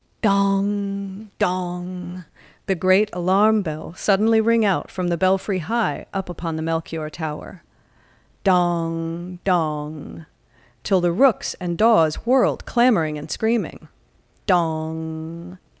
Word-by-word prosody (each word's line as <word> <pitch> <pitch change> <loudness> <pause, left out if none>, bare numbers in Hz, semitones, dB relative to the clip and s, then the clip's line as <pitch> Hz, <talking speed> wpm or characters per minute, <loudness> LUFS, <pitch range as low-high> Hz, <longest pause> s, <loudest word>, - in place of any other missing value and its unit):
Dong! 200 0 0
Dong! 180 0 -3 0.4
The 195 - +1
great 185 +3 +3
alarm 195 +5 +3
bell 155 -2 -6
suddenly 215 +3 +3
ring 230 +1 +3
out 200 -3 0
from 180 -1 -2
the 170 - 0
belfry 190 +2 +1
high 225 +7 -1
up 190 -2 -4
upon 165 -2 -5
the 160 - -4
Melchior 160 -1 -3
Tower. 160 +2 -7 0.8
Dong! 175 -1 0
Dong! 155 -3 -2 0.6
Till 190 -3 +2
the 175 0 +2
rooks 250 +5 +2
and 175 -2 -3
daws 215 -9 +4
whirled 255 +2 +1
clamoring 210 -12 +2
and 150 +1 -9
screaming. 225 +4 -2 0.6
Dong! 160 0 -2
180 Hz, 115 wpm, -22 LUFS, 165-200 Hz, 0.8 s, daws